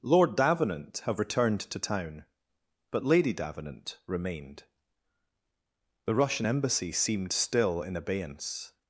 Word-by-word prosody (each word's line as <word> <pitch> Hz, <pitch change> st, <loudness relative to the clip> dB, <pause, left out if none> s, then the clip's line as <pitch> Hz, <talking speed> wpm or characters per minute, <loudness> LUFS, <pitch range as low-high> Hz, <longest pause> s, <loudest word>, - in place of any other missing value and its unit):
Lord 170 Hz, +6 st, +6 dB
Davenant 135 Hz, -, +1 dB
have -, -, -1 dB
returned 110 Hz, -1 st, +2 dB
to -, -, -7 dB
town, 80 Hz, -7 st, -5 dB, 0.7 s
but -, -, -2 dB
Lady 165 Hz, +6 st, +5 dB
Davenant 75 Hz, -2 st, -9 dB
remained. 85 Hz, -6 st, -6 dB, 1.4 s
The 115 Hz, -, +1 dB
Russian 140 Hz, -4 st, +2 dB
embassy 120 Hz, -7 st, +1 dB
seemed 95 Hz, +2 st, +1 dB
still 90 Hz, -8 st, +2 dB
in 90 Hz, 0 st, -7 dB
abeyance. 85 Hz, -3 st, -5 dB
95 Hz, 115 wpm, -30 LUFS, 80-130 Hz, 1.4 s, Lord